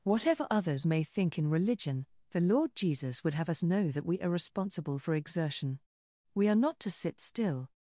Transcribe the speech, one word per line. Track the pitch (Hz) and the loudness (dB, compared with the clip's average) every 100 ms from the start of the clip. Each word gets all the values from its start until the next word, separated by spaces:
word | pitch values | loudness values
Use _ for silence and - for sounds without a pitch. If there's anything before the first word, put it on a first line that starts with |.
Whatever | 196 220 320 320 294 | 2 2 2 2 2
others | 214 180 139 | 2 2 0
may | 165 160 | 2 2
think | 156 - 180 165 | 0 0 0 0
in | 151 | 0
religion | 160 196 240 147 131 135 - _ | 2 0 -2 -2 -4 -8 -16 _
the | 180 | 0
Lord | 175 240 320 | 4 4 2
Jesus | - 185 143 131 123 | 0 -2 0 -4 -2
would | 165 | -2
have | 151 165 | -2 -2
us | 160 | 0
know | 170 190 175 | 0 2 0
that | 139 | -2
we | 165 180 | -2 -2
are | 180 | 0
responsible | 175 - - 190 - 151 139 | -2 -2 -4 -4 -4 -4 -4
for | - | 0
exertion. | 156 151 170 156 - 139 139 _ _ _ _ _ | -2 -2 -2 -2 -2 -4 -6 _ _ _ _ _
We | 202 208 | 0 4
are | |
not | 214 285 - | 4 2 -2
to | 202 | -6
sit | - 165 - | -2 -4 -6
still | - - 214 131 131 _ | -8 -2 -2 -2 -6 _